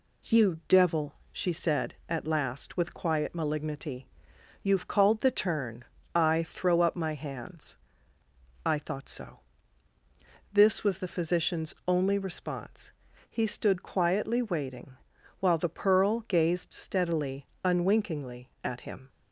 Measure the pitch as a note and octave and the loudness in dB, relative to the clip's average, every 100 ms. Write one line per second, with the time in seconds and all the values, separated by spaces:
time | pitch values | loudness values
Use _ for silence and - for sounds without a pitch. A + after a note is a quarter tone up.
0 | _ _ - A3+ G#3 D#3+ _ F#3 F3+ D#3+ | _ _ 2 4 4 0 _ 6 6 0
1 | D3 _ - - F#3 E3 F3 D3 B2 - | -4 _ -18 -6 -4 -2 0 0 -2 -10
2 | - E3 D#3 D#3 C3 C3+ - - E3+ - | -6 -6 -2 -2 -2 -6 -8 -4 -4 -2
3 | E3+ D#3 D3+ E3+ D3+ D3+ D3+ D3 D#3 B2+ | -2 0 -2 -2 -2 -2 -4 -6 -6 -8
4 | - - - - - - G3 F#3+ - - | -12 -20 -20 -20 -20 -6 0 0 2 2
5 | G3+ A3 - - F#3 D#3 B2 A2+ - - | 4 4 0 0 -2 -2 -4 -8 -16 -20
6 | _ F3 D#3+ D#3+ E3+ - F#3 E3+ E3+ F3 | _ 2 2 2 -2 -2 2 4 2 0
7 | D#3+ D3+ C#3+ C3+ A#2 E3+ - - _ _ | -4 -4 -6 -8 -10 -12 -18 -18 _ _
8 | _ _ _ _ - - E3 D3+ - C3+ | _ _ _ _ -20 -6 -2 -2 -4 -8
9 | - - B2+ B2 _ _ _ _ _ _ | -8 -12 -12 -16 _ _ _ _ _ _
10 | _ _ - - _ G3+ G#3+ - G#3 F#3 | _ _ -20 -20 _ 6 6 4 -2 -2
11 | F3+ - E3 E3+ - E3 D#3+ - - F3+ | -6 -4 0 0 0 -4 -6 -6 0 2
12 | F#3+ G3+ F#3+ - - B2+ - - - _ | 2 0 -4 -8 -8 -8 -10 -16 -18 _
13 | _ - _ - A3 - G#3+ F#3 - G3+ | _ -20 _ -2 -2 0 0 0 -2 0
14 | F3 G3 - A#3+ A3+ E3 C#3 B2 C3 C3 | 2 0 0 -2 0 -2 -4 -8 -14 -18
15 | _ _ - _ F#3+ E3 E3+ - G3+ F#3 | _ _ -20 _ 0 2 0 -2 2 4
16 | G3 A3+ - F3 D#3+ F3 - - - F#3+ | 4 0 0 2 2 0 -4 -10 -4 -2
17 | F3 E3 C#3 C3+ - _ F3+ F3+ F3 A3 | 0 0 -2 -6 -12 _ 0 2 4 2
18 | - D3+ C3 B2 B2+ _ C3+ B2 - A#2 | 0 -6 -6 -10 -14 _ -6 -6 -8 -12
19 | C3 _ _ | -14 _ _